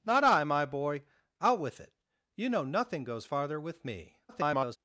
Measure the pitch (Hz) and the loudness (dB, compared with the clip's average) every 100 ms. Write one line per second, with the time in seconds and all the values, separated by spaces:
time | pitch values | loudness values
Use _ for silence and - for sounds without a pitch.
0 | - 254 277 180 147 147 143 139 147 147 | 2 4 6 4 4 0 0 -2 -2 -4
1 | _ _ _ _ 208 226 139 - - _ | _ _ _ _ 2 2 -2 -8 -20 _
2 | _ _ _ - 247 226 135 160 - 160 | _ _ _ -6 -2 -2 0 -2 -2 -4
3 | 120 117 - 143 143 151 156 160 131 95 | -6 -8 -4 -4 -4 -6 -8 -10 -10 -10
4 | 78 _ - - 151 139 123 117 | -12 _ -20 -4 0 0 -2 -4